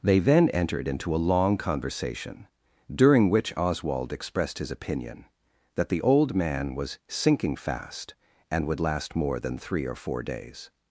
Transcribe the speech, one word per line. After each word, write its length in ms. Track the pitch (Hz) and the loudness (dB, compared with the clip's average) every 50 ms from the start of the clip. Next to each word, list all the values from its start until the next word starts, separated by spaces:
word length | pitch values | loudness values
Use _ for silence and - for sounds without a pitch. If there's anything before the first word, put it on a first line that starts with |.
| - | 4
They 140 | 101 95 95 | 4 4 4
then 300 | 87 120 147 165 - - | 6 6 6 6 6 4
entered 380 | - 87 85 80 85 71 64 | 2 0 0 0 -2 -4 -2
into 260 | 69 67 67 - 87 78 | -4 -4 -4 -2 -2 -2
a 40 | |
long 400 | 82 82 87 92 90 92 98 104 | 0 2 2 2 2 4 2 0
conversation, 880 | 98 - 95 78 69 64 67 - - - 64 58 - - - - - - _ _ _ _ _ _ _ _ - 76 | 0 0 -4 -4 -2 -4 -6 -6 -4 -6 -6 -6 -8 -12 -12 -14 -16 -20 _ _ _ _ _ _ _ _ -12 2
during 360 | - 127 139 147 123 107 90 | 6 6 8 8 8 6 6
which 260 | 95 110 - - - | 4 2 0 0 -4
Oswald 560 | - 87 90 85 - - 76 67 65 64 62 | -2 0 0 0 -2 -2 -4 -2 -2 -4 -6
expressed 460 | 69 65 - - _ 92 78 - - | -8 -10 -10 -6 _ -4 -4 -2 -4
his 140 | - 78 69 | -8 -8 -8
opinion 540 | 69 _ - - 76 67 60 57 57 - - _ _ _ _ _ _ _ _ _ _ | -8 _ -6 -6 -6 -4 -6 -8 -12 -16 -18 _ _ _ _ _ _ _ _ _ _
that 140 | - 87 - | -4 -2 0
the 120 | 92 80 | -2 0
old 340 | - 123 135 143 156 127 87 | 2 4 4 4 4 2 0
man 380 | 95 85 80 71 67 69 69 65 | 0 0 0 0 -2 -2 -4 -4
was 240 | 69 69 67 - _ _ | -6 -6 -6 -8 _ _
sinking 480 | _ - - - 156 151 - - 80 67 | _ -8 0 2 2 4 4 2 -2 -4
fast, 600 | - - - 65 60 - - - - - - - _ _ _ _ _ _ _ | -4 -4 -6 -6 -6 -8 -12 -14 -14 -14 -14 -18 _ _ _ _ _ _ _
and 180 | 78 82 76 | -4 -2 -2
would 120 | 73 80 78 | -2 -2 -2
last 360 | 82 78 76 73 - - - | -2 -2 -2 -4 -6 -4 -2
more 240 | 82 76 71 65 62 | -2 0 0 -2 -2
than 180 | 60 64 64 | -4 -6 -6
three 280 | 62 - - 95 82 67 | -8 -8 -6 -4 -4 -4
or 100 | 62 64 | -6 -8
four 280 | - - 78 67 62 58 | -8 -8 -6 -6 -6 -6
days. 480 | 62 64 55 - 60 57 - - - _ _ _ _ | -8 -8 -10 -10 -16 -18 -20 -20 -20 _ _ _ _